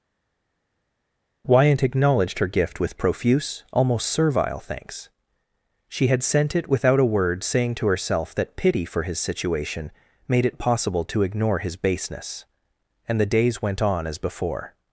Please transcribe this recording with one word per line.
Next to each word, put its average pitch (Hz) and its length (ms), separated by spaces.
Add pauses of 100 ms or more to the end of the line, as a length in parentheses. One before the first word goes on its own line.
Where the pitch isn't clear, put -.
(1500)
Wyant 135 360
acknowledged 131 560
her 98 80
gift 95 320
with - 180
profuse, 120 720
almost 123 380
servile 127 480
thanks. - 520 (800)
She 131 180
had 127 160
sent 151 320
it 170 140
without 135 320
a 127 40
word 95 380
saying 120 320
to 110 120
herself 90 480
that - 200
pity 113 300
for - 180
his 85 160
situation 80 720 (340)
made 123 200
it - 120
possible 98 460
to 104 180
ignore 107 360
his 87 180
baseness. - 720 (640)
And 113 100
the 104 60
days 113 360
went 101 200
on 90 260
as 76 100
before. - 560 (180)